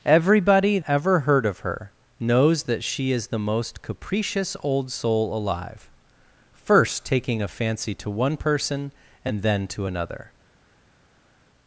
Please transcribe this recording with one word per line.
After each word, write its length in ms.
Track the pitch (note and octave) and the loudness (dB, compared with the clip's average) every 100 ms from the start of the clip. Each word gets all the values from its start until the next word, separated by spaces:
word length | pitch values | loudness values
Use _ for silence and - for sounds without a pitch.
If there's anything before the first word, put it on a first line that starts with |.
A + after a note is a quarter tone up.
Everybody 720 | - D#3+ E3+ G#3 F#3 G3 G3+ G3+ D3+ | 6 4 6 4 6 4 4 0 0
ever 320 | C#3+ E3 F3+ | 0 2 2
heard 240 | C3 C#3 | 4 2
of 140 | A2 F#2 | 2 -2
her 320 | F#2+ F2 G2+ _ _ _ | -6 -6 -10 _ _ _
knows 440 | A#2 B2 D3 D#3+ | 2 4 4 2
that 200 | - G#2 | -2 -4
she 280 | - - C3 | -4 -4 -2
is 160 | B2 - | -2 -2
the 100 | A2+ | -4
most 460 | G#2 A2 A#2 - | 0 -2 -4 -10
capricious 720 | - G#2 - G#3 G3+ G3 F#3+ - | -10 -10 -4 -4 -2 -4 -4 -6
old 280 | D3 C3+ C3 | -2 -2 -4
soul 460 | - A#2 A2 G#2+ G#2+ | -4 0 0 0 -2
alive, 500 | G2+ E2+ E2+ - - _ _ _ _ _ _ _ | -2 -4 -6 -16 -20 _ _ _ _ _ _ _
first 400 | - G3+ A#2 - | 4 4 4 -4
taking 380 | - C3 - A2+ | -2 -2 0 -2
a 40 | G2+ | -4
fancy 460 | - A2+ A2 - | -2 -2 -2 -6
to 160 | G2 G#2+ | -6 -6
one 280 | G#2 C3 D3+ | -2 -2 -2
person 540 | D3+ D3 - C#3 C#3+ _ _ _ | -2 -2 -2 -6 -8 _ _ _
and 200 | - G#2 | -6 -2
then 240 | G#2+ G2+ G2 | 0 0 -2
to 180 | - | -4
another. 480 | F#2+ F2+ E2+ - - _ _ _ _ _ _ _ _ _ _ _ _ _ | -4 -4 -6 -8 -14 _ _ _ _ _ _ _ _ _ _ _ _ _